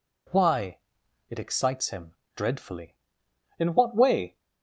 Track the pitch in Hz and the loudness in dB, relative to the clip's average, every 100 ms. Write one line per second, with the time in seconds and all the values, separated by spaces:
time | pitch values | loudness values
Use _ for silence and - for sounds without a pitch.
0 | _ _ _ 185 180 131 98 - _ _ | _ _ _ 2 4 2 -4 -10 _ _
1 | _ _ _ 117 104 - 131 135 - 95 | _ _ _ -10 -6 0 0 0 -6 -6
2 | 82 _ _ - 104 139 - 87 82 _ | -12 _ _ -4 -4 -4 -8 -12 -12 _
3 | _ _ _ _ _ _ 170 165 240 220 | _ _ _ _ _ _ 0 2 2 2
4 | 262 160 90 _ _ _ | 2 2 -4 _ _ _